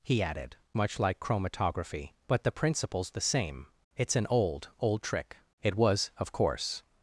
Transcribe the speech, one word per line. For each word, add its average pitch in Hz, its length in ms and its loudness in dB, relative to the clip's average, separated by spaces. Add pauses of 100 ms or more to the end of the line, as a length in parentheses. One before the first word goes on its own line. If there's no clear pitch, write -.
He 120 180 2
added, 73 360 -4 (160)
"Much 104 240 0
like 95 220 2
chromatography, 90 920 -2 (140)
but 123 160 2
the 120 80 2
principle's - 580 -2
the 113 100 -8
same. 73 460 -2 (300)
It's - 200 0
an 110 120 0
old, 92 400 0 (100)
old 107 240 2
trick!" - 360 -4 (240)
It 101 120 2
was, 101 440 4
of - 140 -4
course. - 520 -2 (180)